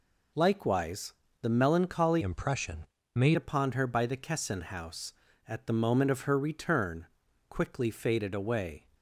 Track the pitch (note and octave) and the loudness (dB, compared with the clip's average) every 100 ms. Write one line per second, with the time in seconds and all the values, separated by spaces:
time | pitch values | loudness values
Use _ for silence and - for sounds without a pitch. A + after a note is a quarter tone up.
0 | _ _ _ D3 F3 G3+ B2+ F#2 E2 F#2+ | _ _ _ 2 2 4 2 0 0 -6
1 | - _ _ _ A#2 A#2 C3+ E3+ F3+ - | -10 _ _ _ 0 4 6 4 2 2
2 | E3 E3 F#2+ F2 - C3+ - D#2+ - _ | 2 2 0 -2 -2 -2 -4 -10 -14 _
3 | _ A#2+ C3+ E3 - C#3+ C#3 A#2+ B2+ A#2+ | _ 2 4 4 0 -2 0 0 0 0
4 | A#2+ C3 - D#3+ - F#2+ E2+ F#2 E2 - | 0 -4 -6 -6 -4 -6 -6 -10 -10 -12
5 | - _ _ _ - A2 - A2+ A#2 B2 | -14 _ _ _ -10 -8 -2 0 4 4
6 | C#3 C3 - C#3 D3 D#3 - D#3 F#2 E2 | 2 0 0 0 0 -6 -2 0 0 -6
7 | E2+ _ _ _ _ - E3+ - A#2 - | -14 _ _ _ _ -4 -4 -2 -4 -2
8 | B2 A2+ G2+ G2+ G2+ A#2 F2 D2+ _ _ | 0 0 0 -4 -2 -2 -4 -10 _ _